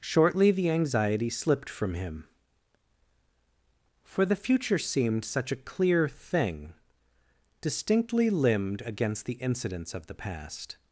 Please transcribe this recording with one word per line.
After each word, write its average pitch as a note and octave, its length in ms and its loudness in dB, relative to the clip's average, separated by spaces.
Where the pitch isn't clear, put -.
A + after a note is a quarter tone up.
Shortly F3+ 500 4
the F3+ 180 0
anxiety A#2 600 0
slipped - 400 -2
from F#2+ 240 -4
him; E2 320 -6
for - 220 0
the F#3+ 100 2
future B3+ 440 0
seemed A2+ 440 0
such - 280 -4
a C#3 40 0
clear F3 540 2
thing, E2 640 -2
distinctly A3+ 680 0
limned G#2+ 560 2
against G#2+ 420 -2
the B2 80 -4
incidents A#2 600 -4
of F2+ 140 -10
the E2 60 -14
past. - 640 -10